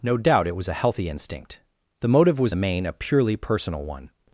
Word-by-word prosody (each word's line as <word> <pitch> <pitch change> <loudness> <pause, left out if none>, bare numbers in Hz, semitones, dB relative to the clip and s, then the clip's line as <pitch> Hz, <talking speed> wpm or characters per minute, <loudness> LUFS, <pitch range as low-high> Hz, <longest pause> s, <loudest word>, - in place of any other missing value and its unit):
No 120 0 +1
doubt 85 -6 +3
it 85 - -5
was 95 0 -3
a 95 - -3
healthy 105 -7 -2
instinct. 75 -2 -7 0.4
The - - -3
motive 150 +4 +5
was 120 -8 +1
the 85 - -1
main 95 -1 -2
a 85 - -5
purely 115 - 0
personal 90 -11 -4
one. 70 -3 -12
95 Hz, 220 wpm, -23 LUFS, 85-120 Hz, 0.4 s, motive